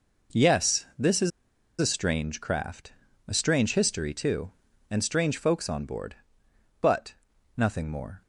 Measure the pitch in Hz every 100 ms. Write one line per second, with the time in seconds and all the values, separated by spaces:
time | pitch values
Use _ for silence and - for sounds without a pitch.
0 | _ _ _ 113 156 127 - - - -
1 | 151 190 175 _ _ _ _ - 143 -
2 | 90 80 78 76 - 80 - - - -
3 | _ _ - - - 156 110 - - -
4 | 76 73 147 85 82 _ _ _ _ 107
5 | - 160 165 - 160 165 - 76 71 58
6 | 50 - _ _ _ _ _ _ 156 107
7 | - - _ _ _ - 110 90 80 76
8 | 64 95